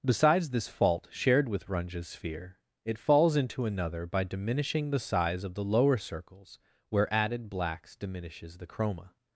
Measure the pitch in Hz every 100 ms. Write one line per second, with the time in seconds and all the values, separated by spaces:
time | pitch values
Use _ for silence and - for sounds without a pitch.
0 | 131 117 151 180 160 120 - - 95 85
1 | - - 131 131 135 101 - 90 87 85
2 | 85 - 87 78 90 92 _ _ 110 110
3 | - 147 170 147 127 - 117 98 85 85
4 | 85 95 95 95 101 135 143 156 147 139
5 | - 95 85 92 95 92 101 110 139 123
6 | - - - 95 98 - _ _ _ 104
7 | 101 107 107 120 110 98 85 80 - -
8 | 98 92 85 - 85 85 90 - 107 90
9 | 92 _ _